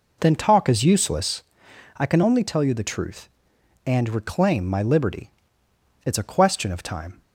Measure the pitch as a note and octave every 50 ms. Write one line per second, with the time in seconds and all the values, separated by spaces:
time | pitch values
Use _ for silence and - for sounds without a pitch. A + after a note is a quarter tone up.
0 | _ _ _ _ - D#3+ D#3 - - - G#3+ G3 - - B2 G#2 A#2 E3 G3+ F#3
1 | - - D2+ D#2 F2+ - - - _ _ _ _ _ - - - - - _ -
2 | C#3 - - E3 G3 A3+ B3 B3 A3 - - D#3 D3 C3+ B2 A2+ G#2 - - -
3 | F2 E2 F2 - - _ _ _ _ _ _ _ _ _ _ _ _ C3 B2+ B2+
4 | A#2+ A2+ A2 A2+ G#2+ - - - F3+ G3+ D#3+ G#2+ F2+ F#2 G2 G2 G#2 A2+ D3 D#3+
5 | C3+ G2 - - - _ _ _ _ _ _ _ _ _ _ _ _ _ _ _
6 | _ - - - G2+ - - - F#3 F#3+ - - - G2+ F2 E2+ - - G2+ D#2+
7 | D#2+ F2+ - - _ _